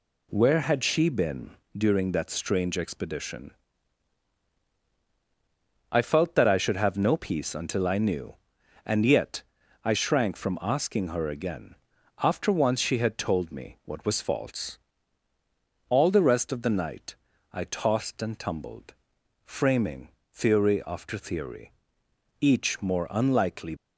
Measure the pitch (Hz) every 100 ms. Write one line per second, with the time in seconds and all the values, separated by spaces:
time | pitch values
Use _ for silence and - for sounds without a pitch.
0 | _ _ _ 101 120 160 135 139 - -
1 | 165 120 80 65 57 - _ 104 107 98
2 | 95 87 82 - - 95 90 87 82 -
3 | 85 76 - 62 65 _ _ _ _ _
4 | _ _ _ _ _ _ _ _ _ _
5 | _ _ _ _ _ _ _ _ _ 120
6 | - 156 165 - 117 95 - 95 104 98
7 | 101 160 - 80 - 78 85 101 90 98
8 | 107 76 62 - _ _ _ _ - 107
9 | 113 135 71 - _ _ _ _ 107 110
10 | - 147 110 - 98 92 98 139 - 117
11 | 90 85 78 76 90 67 50 - _ _
12 | _ - 143 - - 185 131 127 - 123
13 | 117 - - 92 85 69 60 - - 78
14 | 110 - - 64 113 - - - _ _
15 | _ _ _ _ _ _ _ _ _ 127
16 | 170 196 156 120 - 123 117 101 82 62
17 | - - _ _ _ - 87 - 113 107
18 | - - 113 110 - 80 62 57 - _
19 | _ _ _ _ _ - 135 131 95 65
20 | 64 _ _ - 117 107 104 101 - 85
21 | - 107 - 85 67 53 - _ _ _
22 | _ _ _ _ 143 123 - - 95 92
23 | 85 104 131 127 95 - 82 78 _